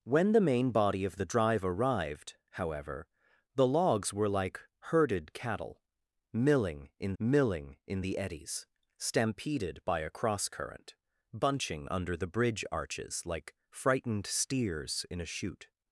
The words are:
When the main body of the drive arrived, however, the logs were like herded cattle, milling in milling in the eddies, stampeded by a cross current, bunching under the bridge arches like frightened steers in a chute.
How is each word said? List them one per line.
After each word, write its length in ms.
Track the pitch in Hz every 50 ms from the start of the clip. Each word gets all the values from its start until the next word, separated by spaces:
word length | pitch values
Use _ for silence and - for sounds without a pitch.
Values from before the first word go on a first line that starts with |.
| _
When 280 | 113 127 160 185 208
the 100 | 214 233
main 300 | 196 156 127 120 127 131
body 340 | 110 113 104 98 95 95 95
of 120 | 95 -
the 80 | - 95
drive 380 | - - 117 110 113 113 104 95
arrived, 720 | 92 87 92 120 135 127 101 80 73 76 - - - - _ _ _
however, 560 | - - 92 82 76 73 73 73 67 69 78 _ _ _ _ _ _ _ _ _ _
the 140 | 131 131
logs 440 | 127 135 160 185 170 120 104 92 - 101
were 160 | 101 107 104
like 380 | 98 98 95 95 - - - _ _ _
herded 520 | - - - 160 156 123 104 87 76 - _
cattle, 480 | - - 120 104 - - - - _ _ _ _ _ _ _ _ _ _ _ -
milling 560 | 110 123 143 147 135 107 87 76 71 73 - _ _
in 140 | - 98 95 -
milling 580 | 107 117 139 147 139 113 92 78 71 69 71 _ _
in 140 | - 98 95
the 160 | 90 95 -
eddies, 500 | - 98 92 85 76 - - - - - _ _ _ _ _ _
stampeded 880 | _ - - - - 113 110 107 - - 151 151 135 101 82 69 - _
by 160 | - 87 80
a 100 | 78 82
cross 380 | - - - 113 104 98 - -
current, 480 | - - 69 - - - _ - - _ _ _ _ _ _ _ -
bunching 540 | 107 - 139 139 131 - - 87 76 71 -
under 260 | 87 92 90 85 87
the 100 | 80 95
bridge 380 | 85 - 110 120 120 117 - - -
arches 540 | 82 80 73 - - - - - - - -
like 280 | 85 85 80 _ - _ _ _ _
frightened 560 | - - - 135 127 135 - 123 110 101 92
steers 800 | - - - - _ 135 131 120 98 82 76 67 - - - - -
in 100 | 90 87
a 60 | 82
chute. 420 | - - - - 92 71 _ - _ _ _ _ _